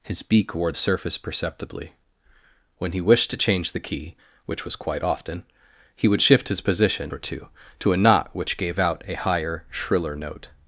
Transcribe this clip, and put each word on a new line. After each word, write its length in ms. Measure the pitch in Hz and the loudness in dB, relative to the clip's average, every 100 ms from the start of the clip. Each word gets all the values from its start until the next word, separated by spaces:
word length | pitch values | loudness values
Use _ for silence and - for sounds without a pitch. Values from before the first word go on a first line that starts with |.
His 200 | - 90 | -4 -6
beak 320 | - 110 - | 2 2 2
wore 160 | 85 85 | -2 -2
surface 420 | 78 - 92 87 - | 0 0 0 -2 -8
perceptibly. 760 | - - 85 - 78 - - _ _ _ _ _ _ _ _ _ | -6 -4 -4 -6 -12 -10 -12 _ _ _ _ _ _ _ _ _
When 140 | 90 | -4
he 80 | 90 | -2
wished 280 | 87 117 - | 4 4 4
to 60 | - | -2
change 340 | - 95 87 | 0 0 -2
the 80 | 90 | -8
key, 360 | - - 80 - _ _ | -8 -8 -10 -16 _ _
which 200 | - - | -8 -8
was 100 | - | -8
quite 280 | - - 73 | -8 -6 -4
often, 400 | 87 76 - 85 - _ _ _ _ | -2 -2 -4 -10 -12 _ _ _ _
he 120 | _ 110 | _ 2
would 140 | 104 | 4
shift 280 | - 135 - | 6 6 4
his 120 | 98 | -2
position 520 | - 90 104 - 76 | 0 2 2 0 -6
or 60 | 76 | -8
two 300 | - 73 - - - - | -8 -10 -12 -20 -20 -2
to 120 | 104 | 0
a 40 | 90 | 6
knot 340 | 110 98 - | 6 6 2
which 240 | 90 82 - | -6 -6 -4
gave 220 | 87 85 | -4 0
out 240 | 87 82 - | 0 -2 -8
a 60 | |
higher, 500 | 80 101 87 80 82 - | -4 -2 0 -2 -6 -8
shriller 440 | - - 92 80 | -10 0 0 0
note. 340 | 73 76 - - - | -6 -8 -10 -16 -20